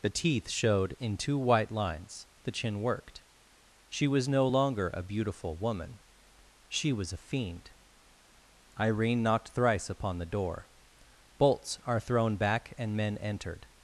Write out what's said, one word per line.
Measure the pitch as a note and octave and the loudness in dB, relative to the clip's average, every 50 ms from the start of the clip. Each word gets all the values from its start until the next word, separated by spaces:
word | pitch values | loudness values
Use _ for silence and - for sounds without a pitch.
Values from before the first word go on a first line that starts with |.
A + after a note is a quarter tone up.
The | - G#2 | -2 -2
teeth | - - - E3+ C#3+ A2+ - - | -2 0 0 2 0 0 -2 -4
showed | - - - A2+ G#2 G2 F#2+ F#2+ - - | -4 0 2 4 4 4 2 0 -2 -6
in | B2 A2 G2+ | -4 -4 -4
two | - - - C#3+ | -2 -2 -2 0
white | C#3+ C3 B2 A#2+ A2 G#2+ - | 0 4 4 4 4 4 0
lines, | A2 G#2+ G#2 F2+ D#2+ D#2 F#2 - - - - - - - - | -2 -2 -2 -2 -2 -6 -10 -14 -16 -18 -18 -20 -20 -10 -10
the | B2+ | -8
chin | - - - A2+ G#2 G2+ | -6 -4 -4 -4 -4 -2
worked. | G#2+ B2 G#2+ - - - - - - _ _ - - _ - _ _ - _ - _ _ | -2 -2 -2 -4 -6 -16 -20 -20 -20 _ _ -20 -20 _ -20 _ _ -20 _ -20 _ _
She | - - D3 | -4 -2 0
was | C#3 C#3 C#3 B2 | 2 2 2 2
no | C#3 C#3 C3+ C3 | 2 4 4 4
longer | C3 B2+ C3+ C3+ C#3 B2+ G#2 F#2+ E2+ - | 4 4 4 2 2 2 0 -2 -2 -2
a | F#2 | -4
beautiful | F2+ F#2+ G#2 G#2+ G#2+ G#2 F2+ - - F2 D#2+ | -6 -4 -4 -2 -2 -2 -4 -6 -6 -8 -6
woman, | E2 G2+ A#2 A2 F2+ D#2+ D2+ A#2+ - - - - - - - - - - - _ _ - _ | -2 -2 -2 -2 -4 -6 -10 -12 -18 -20 -20 -20 -20 -20 -20 -20 -20 -20 -20 _ _ -16 _
she | - - - D3+ | -6 -4 -2 0
was | B2+ G#2 F#2+ E2+ | 0 -2 -2 -6
a | G2 - | -6 -12
fiend. | - - - C3+ A#2+ F2+ E2 E2+ - - - - - - - - _ - - _ - - - - - - _ - - - - - | -8 -6 -4 -4 -4 -4 -8 -10 -14 -20 -20 -20 -20 -20 -20 -20 _ -20 -20 _ -20 -20 -20 -20 -20 -20 _ -20 -20 -18 -4 0
Irene | G#2 A2 A2 G#2 A2 A#2 A#2+ A#2+ | 2 2 2 2 2 2 2 2
knocked | A2+ A2+ A2 A2+ - - | 4 4 2 2 0 -4
thrice | - B2 B2 A#2+ A2 G2+ - - | 0 4 4 4 4 2 -2 -6
upon | F#2+ - - G2 F2 F2 | -8 -4 -4 -4 -2 -4
the | E2+ | -4
door. | E2 - G#2 F#2+ F2 E2 - - - - - - - _ - - - - - - - - - | -4 -2 -2 -2 -2 -4 -6 -12 -18 -20 -20 -20 -20 _ -20 -20 -20 -20 -20 -20 -20 2 4
Bolts | C#3+ C#3+ C3 - - - - - - | 4 4 4 2 -2 -10 -12 -8 -2
are | B2+ A#2+ A2 | -2 -2 -2
thrown | - - B2 A#2 A2+ A2+ G#2+ | 0 2 2 2 4 2 2
back, | F#2 G#2+ G2+ G#2+ A#2 - - - - | 2 2 2 2 0 -4 -8 -10 -6
and | A#2+ G#2+ G#2 | -4 -2 0
men | G#2+ G#2+ G#2+ G#2 - | 0 0 -2 -2 -4
entered. | G2 G#2 G#2 G2 - F#2 E2+ - - - - - | -4 -6 -6 -4 -6 -10 -10 -10 -14 -20 -20 -20